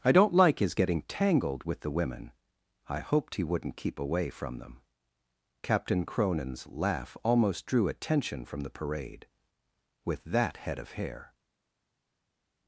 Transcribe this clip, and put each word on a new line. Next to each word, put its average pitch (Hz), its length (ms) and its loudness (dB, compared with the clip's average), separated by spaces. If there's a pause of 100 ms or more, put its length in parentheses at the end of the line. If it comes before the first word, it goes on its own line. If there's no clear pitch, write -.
I 127 80 4
don't 190 220 6
like 175 260 6
his 95 140 2
getting 87 300 2
tangled 107 600 0
with - 180 -2
the 76 100 -4
women. 62 400 -2 (560)
I 73 140 -4
hoped - 340 -2
he 98 80 0
wouldn't 78 340 -2
keep - 220 -4
away 76 300 0
from 64 300 -8
them." 62 220 -14 (840)
Captain 98 420 2
Cronin's 80 640 -2
laugh 82 560 -2
almost 113 440 2
drew 113 220 2
attention 71 560 -2
from 73 160 -8
the 67 100 -4
parade. 71 560 -6 (760)
"With 80 200 -2
that 110 340 0
head 71 200 -6
of 58 140 -12
hair! 65 420 -8 (1300)